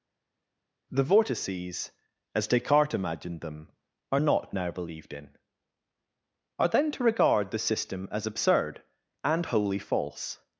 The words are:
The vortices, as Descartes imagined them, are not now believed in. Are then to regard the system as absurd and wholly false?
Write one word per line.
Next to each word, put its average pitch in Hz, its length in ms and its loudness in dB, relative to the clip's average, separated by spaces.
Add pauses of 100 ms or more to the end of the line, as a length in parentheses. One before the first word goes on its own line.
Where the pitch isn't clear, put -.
(920)
The 135 120 2
vortices, 107 880 0 (420)
as 107 140 0
Descartes 147 460 4
imagined 85 480 -4
them, 78 280 -10 (420)
are 139 80 2
not 147 360 0
now 92 180 0
believed 82 420 -8
in. 73 180 -12 (1300)
Are 131 100 2
then 294 240 2
to 254 120 -6
regard 135 460 4
the 113 80 -2
system 95 540 -4
as 107 140 -4
absurd 107 560 0 (420)
and 165 220 0
wholly 101 340 0
false? - 580 -6 (220)